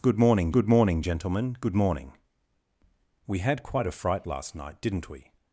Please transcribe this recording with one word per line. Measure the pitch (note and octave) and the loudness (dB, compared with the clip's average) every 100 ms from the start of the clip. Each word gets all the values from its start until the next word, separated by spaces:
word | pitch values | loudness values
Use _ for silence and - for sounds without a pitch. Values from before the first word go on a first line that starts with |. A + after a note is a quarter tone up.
"Good | B2+ G#2+ | 2 4
morning | A#2 G#2+ E2+ | 4 4 2
good | B2 G#2 | 0 4
morning, | A#2 G#2+ E2 | 4 4 2
gentlemen, | E2+ E2 F#2 F#2+ B2+ B2 | -2 -4 -4 -4 -4 -4
good | A#2 F#2+ | -2 0
morning! | G2 D2 C2 - _ _ _ _ _ _ _ _ _ _ | 0 -2 -8 -20 _ _ _ _ _ _ _ _ _ _
We | - F#2+ | -6 -2
had | A2 C#3+ | -2 -4
quite | - C3+ G2 | -4 -4 -4
a | |
fright | - F2+ F#2 | -4 -2 -2
last | F2 C#2 - | -4 -8 -8
night, | D#2+ D2 D#2 | -12 -14 -6
didn't | A#2 F#2+ - | -4 -4 -8
we? | C2+ _ _ _ | -18 _ _ _